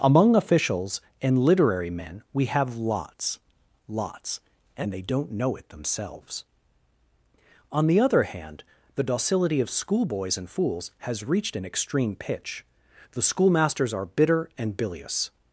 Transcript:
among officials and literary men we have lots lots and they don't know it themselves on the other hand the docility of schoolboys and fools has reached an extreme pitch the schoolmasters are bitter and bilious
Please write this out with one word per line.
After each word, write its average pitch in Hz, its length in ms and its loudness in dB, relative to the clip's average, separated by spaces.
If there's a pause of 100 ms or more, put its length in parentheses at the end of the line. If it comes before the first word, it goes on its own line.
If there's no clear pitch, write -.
among 170 320 8
officials 113 640 0 (220)
and 131 160 2
literary 127 540 4
men 87 320 -10 (100)
we 135 120 0
have 127 300 -2
lots 110 640 -4 (500)
lots - 520 -8 (380)
and 101 160 -4
they 95 100 -8
don't 131 300 -2
know 113 240 -2
it - 140 -20
themselves - 760 -10 (1300)
on 156 160 4
the 175 100 6
other 226 240 4
hand 78 400 -8 (320)
the 139 80 -2
docility 151 560 0
of 120 100 0
schoolboys 120 680 -2
and 90 120 -10
fools 107 500 -4
has 107 260 -6
reached 170 320 -2
an 95 80 -4
extreme 110 500 -2
pitch - 500 -8 (460)
the 123 120 -4
schoolmasters 160 720 2
are 98 120 -4
bitter 160 520 2
and 107 200 -4
bilious - 560 -6 (200)